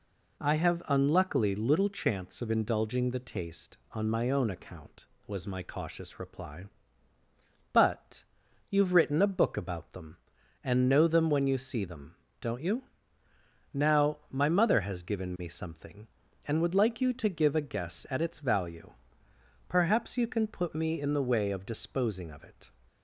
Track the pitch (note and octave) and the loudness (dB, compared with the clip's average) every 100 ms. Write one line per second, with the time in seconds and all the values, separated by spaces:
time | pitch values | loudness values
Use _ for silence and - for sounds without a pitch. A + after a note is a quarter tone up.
0 | _ _ _ _ D3 D#3 F3 F3 - C#3 | _ _ _ _ 0 2 2 0 0 2
1 | C#3 E3+ F#3 C3+ G#2 G2 A2+ D#3+ G3+ - | 4 4 2 2 2 2 2 2 2 0
2 | C3+ G2 F2+ - A2 A2 G#2+ A2 A2 B2 | -2 -2 -6 -8 -2 0 0 0 0 0
3 | B2 B2 B2 G2+ E2+ - - - _ A2 | -2 -2 -6 -6 -6 -8 -12 -14 _ -4
4 | G#2+ A2+ A#2+ C#3 A#2+ F#2 - E2 D2+ - | -2 0 0 0 0 -4 -10 -14 -14 -20
5 | - _ - G2+ E2 F#2+ F2+ F#2+ E2 - | -20 _ -8 -6 -4 -6 -6 -6 -6 -8
6 | F2+ - F2+ - D#2+ D2+ G2 _ _ _ | -12 -10 -12 -10 -10 -10 -14 _ _ _
7 | _ _ _ _ _ _ _ A#3 C#3 - | _ _ _ _ _ _ _ 4 4 0
8 | _ - _ _ _ _ _ G3 F#3 F3+ | _ -20 _ _ _ _ _ 0 4 4
9 | D3 D3 G3+ F#3 D3+ - F2+ E2+ - F2+ | 4 2 2 2 0 0 -4 -6 -8 -14
10 | D#2+ D#2+ _ _ _ _ C3 B2+ B2+ C#3 | -14 -16 _ _ _ _ -2 2 4 4
11 | E3 E3 D#3+ C#3+ C3+ C3 - A#2 F2+ D2+ | 6 4 2 2 2 0 -2 -4 -4 -8
12 | C#2+ _ _ _ A#2+ A#2+ D#3+ A#3+ - _ | -14 _ _ _ -4 -2 -2 -2 -6 _
13 | _ _ _ _ _ _ _ C#3 D3+ D3+ | _ _ _ _ _ _ _ 0 2 4
14 | D3 D3+ _ C3+ D3 F3 A3 B2+ F#2 F2+ | 2 0 _ 0 2 4 4 4 2 -6
15 | E2+ G2 F#2 F2+ F2 - F2 E2 E2+ G2 | -4 -2 -2 -4 -8 -6 -10 -10 -16 -16
16 | A2 _ _ _ - D#3 E3+ F#3 A3+ A#3 | -20 _ _ _ -4 0 2 2 0 0
17 | B3+ B3 G#3+ E3 D3+ D#3 C#3 G2+ E2+ - | -2 0 -4 2 2 2 -4 -6 -4 -6
18 | - C3+ E3 - C#3 G#2 F2 E2+ - - | -4 -4 -4 -2 0 0 0 -8 -16 -20
19 | _ _ _ _ _ _ - F3+ E3+ A3+ | _ _ _ _ _ _ -2 0 2 0
20 | A#3 - A#3+ A#3 A3 - F3 D#3 D#3+ D#3+ | 0 -2 0 0 -2 -2 -4 0 -2 0
21 | C#3+ D3 B2+ A#2 G2+ F#2+ G2 A2 - - | 0 0 2 2 2 -2 -4 -6 -4 0
22 | A#2+ F#2 E2 C#2+ - _ - _ _ _ | 0 -2 -8 -10 -16 _ -20 _ _ _